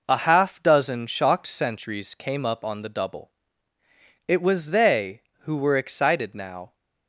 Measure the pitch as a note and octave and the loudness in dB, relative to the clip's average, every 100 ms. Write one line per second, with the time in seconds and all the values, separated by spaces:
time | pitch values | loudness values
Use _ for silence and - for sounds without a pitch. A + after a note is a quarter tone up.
0 | - C3 E3 E3+ F#3+ - E3+ D3 C#3 A#2+ | 0 0 4 4 4 0 4 4 4 -6
1 | A#2 - C#3+ F3 - - C3+ A2 - G#2 | -6 0 2 2 -2 -2 -2 -4 -8 -6
2 | G2 - - C#3+ B2 A2+ A2 G#2 G#2+ G#2+ | -6 -8 -6 -4 -4 -4 -6 -8 -8 -6
3 | F#2+ E2 - _ _ _ _ _ _ _ | -6 -6 -16 _ _ _ _ _ _ _
4 | _ _ - F3 F3 F#3+ D3+ G3 A3+ A#2+ | _ _ -2 0 2 0 0 4 4 4
5 | G2 G2+ _ _ - D3+ C#3 C#3 - - | -2 -10 _ _ -8 -2 2 0 0 0
6 | C#3+ E3 G#2+ G#2+ F#2+ F2+ F2+ _ _ _ | 2 0 -4 -10 -12 -12 -16 _ _ _